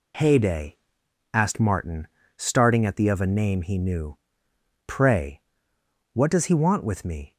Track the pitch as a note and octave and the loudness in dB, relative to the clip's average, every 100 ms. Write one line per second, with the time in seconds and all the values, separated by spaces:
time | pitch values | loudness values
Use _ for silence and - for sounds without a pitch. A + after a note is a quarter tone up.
0 | _ - D#3 C#3+ G#2 D#2+ D2+ _ _ _ | _ 0 4 4 4 -2 -8 _ _ _
1 | _ _ _ A2 G#2 - A2 F#2+ D2 D#2+ | _ _ _ -2 0 0 0 0 -2 -10
2 | E2 _ _ _ - C3+ A#2+ A#2 G#2+ - | -12 _ _ _ -2 4 4 4 0 0
3 | G#2 F#2+ F#2+ G2+ G#2 F#2+ E2+ F#2+ F#2 E2+ | 0 2 0 0 0 -2 -4 -4 -2 -4
4 | D2+ D2 _ _ _ _ _ _ - - | -8 -14 _ _ _ _ _ _ -16 0
5 | C3+ G2+ C#2+ C#2+ _ _ _ _ _ _ | 2 2 -2 -12 _ _ _ _ _ _
6 | _ A2+ D3+ F#3 - E3 E3 G3+ A2+ F#2 | _ -2 0 0 0 2 2 0 -4 -6
7 | F2+ D#2 C#2+ | -6 -8 -12